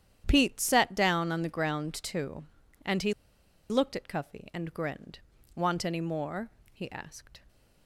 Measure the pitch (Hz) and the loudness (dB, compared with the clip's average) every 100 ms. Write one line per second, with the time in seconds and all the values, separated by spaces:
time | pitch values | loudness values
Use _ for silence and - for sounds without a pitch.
0 | _ _ - 285 233 - - 254 208 190 | _ _ 6 6 6 0 4 4 4 4
1 | 190 170 170 165 165 165 156 151 151 - | 4 4 2 0 -2 0 0 0 -4 -6
2 | - 180 135 - 151 - - - - 190 | -4 -4 -4 -8 -16 -20 -20 -10 -2 0
3 | 196 208 _ _ _ _ - 233 269 - | 0 -2 _ _ _ _ 0 2 2 -2
4 | - 165 - - - - 165 - 156 - | -4 -6 -6 -14 -10 -6 -6 -4 -4 -4
5 | - - - - - - 175 175 175 165 | -14 -18 -20 -20 -16 -2 0 0 -2 -2
6 | 165 156 147 170 226 - - - 175 - | -2 -2 -2 -6 -8 -14 -20 -12 -10 -10
7 | - - - - - _ _ _ | -14 -16 -20 -20 -20 _ _ _